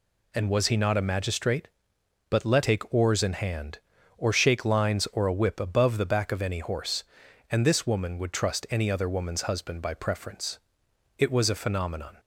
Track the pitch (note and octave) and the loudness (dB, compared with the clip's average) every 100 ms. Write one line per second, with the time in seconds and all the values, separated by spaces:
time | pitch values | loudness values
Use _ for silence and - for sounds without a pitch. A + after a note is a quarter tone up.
0 | _ _ _ - G#2 G2+ - A2 G#2 G#2 | _ _ _ -2 2 2 2 2 4 2
1 | F#2+ F#2+ - - B2 C3 - _ _ _ | 2 0 -2 -2 0 -2 -4 _ _ _
2 | _ _ _ G#2+ A2 C3 C3 G#2+ - A#2+ | _ _ _ 0 2 2 2 0 0 2
3 | A2+ G#2+ G2+ F2+ G2 E2 D2 - _ _ | 4 4 0 -2 -4 -4 -8 -14 _ _
4 | _ _ A#2 - C#3 B2 A2 G#2+ G#2+ G#2 | _ _ 0 4 4 4 2 2 2 0
5 | - - G2 F#2 G#2+ - G2 A#2+ B2+ A2 | -2 0 0 2 0 0 -2 2 2 2
6 | F#2 G#2 G2+ F#2+ F#2+ F2 - F2 - - | 0 0 -2 -4 -4 -4 -6 -6 -6 -8
7 | - - - - _ A#2 B2 E3 - G#2 | -10 -20 -20 -20 _ 2 2 2 0 -2
8 | F2+ F2 F#2 - F#2+ - - A#2 G#2+ G2 | -2 -6 -6 -2 -2 -2 -4 0 0 0
9 | F#2 F#2 F2 E2+ - F#2+ - E2+ E2 E2 | 0 -2 -2 -4 -4 -4 -6 -8 -8 -4
10 | - F2+ - - - - _ _ _ _ | -4 -4 -8 -10 -10 -10 _ _ _ _
11 | _ - C#3 B2 G#2+ G#2 A2+ G2 F2+ D#2+ | _ -2 2 2 2 0 -2 -2 -2 -6
12 | D2 - | -12 -18